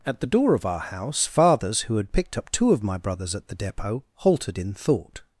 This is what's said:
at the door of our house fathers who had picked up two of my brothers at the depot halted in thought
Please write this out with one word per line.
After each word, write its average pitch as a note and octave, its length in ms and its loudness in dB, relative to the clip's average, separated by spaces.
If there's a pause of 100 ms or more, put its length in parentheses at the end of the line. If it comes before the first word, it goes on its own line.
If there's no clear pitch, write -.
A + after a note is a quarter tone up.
at C3 160 -6
the - 80 -4
door A3+ 280 4
of G2 100 -4
our F2 140 -2
house G2 480 -4
fathers C#3 540 4
who A2+ 160 -2
had G#2 140 -4
picked - 240 0
up - 140 -8
two A#3+ 220 2
of C3+ 100 4
my F#2+ 160 -2
brothers F#2 380 -6
at - 140 -10
the G2 60 -10
depot G2+ 480 -6 (120)
halted E3 420 2
in F#2+ 160 -6
thought - 480 -2 (200)